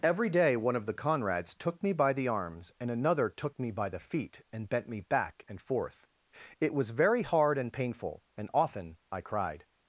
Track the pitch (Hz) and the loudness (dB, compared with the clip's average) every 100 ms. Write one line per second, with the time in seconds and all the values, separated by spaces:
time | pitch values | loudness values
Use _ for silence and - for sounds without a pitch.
0 | 160 175 226 170 160 120 117 123 107 - | 2 2 2 4 6 4 2 2 -2 -2
1 | 147 156 104 90 90 - 170 170 202 170 | 0 0 2 0 -2 -4 -4 -2 -2 2
2 | 139 135 127 107 87 82 82 _ 123 120 | 2 2 0 0 -2 -8 -16 _ -4 0
3 | 147 165 110 - 147 - 123 104 101 90 | 2 2 0 -2 -6 -4 -6 -2 -4 -6
4 | - 170 107 - _ 110 107 107 104 110 | -4 -4 -4 -10 _ -10 -2 -4 -2 -10
5 | 92 135 101 - - 98 - 127 76 - | 0 0 0 -10 -14 -14 -2 -2 -2 -8
6 | _ _ _ - - - 156 143 110 113 | _ _ _ -20 -20 -4 -2 0 -2 2
7 | 180 240 196 165 147 139 120 - 123 113 | 4 4 2 4 4 2 -2 -4 -4 -4
8 | 87 80 _ - 107 139 160 - 85 85 | -8 -8 _ -10 0 2 2 -2 -12 -16
9 | _ 95 - 104 90 73 - _ | _ -10 -4 -2 -2 -4 -16 _